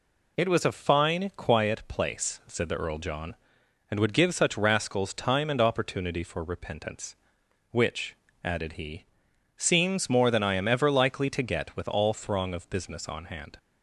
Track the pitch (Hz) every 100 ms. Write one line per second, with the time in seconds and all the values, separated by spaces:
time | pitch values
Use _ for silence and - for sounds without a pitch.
0 | _ _ _ - 185 170 135 - - 143
1 | 151 175 196 - - 113 107 110 - -
2 | 80 57 - - - - 80 82 82 78
3 | 80 76 80 - _ _ _ _ _ 101
4 | 107 147 180 - 151 - 104 110 - 101
5 | 95 - - 135 156 139 113 113 107 101
6 | 90 85 85 90 82 87 - 127 - -
7 | - - _ _ _ _ _ 120 113 -
8 | - - _ _ - 85 80 - 76 78
9 | _ _ _ _ _ _ - 175 180 190
10 | - 123 123 113 101 95 101 123 147 139
11 | 131 - 135 - 120 80 76 - - 104
12 | 107 107 - 101 92 87 - 98 - 80
13 | - 78 85 82 73 - _ _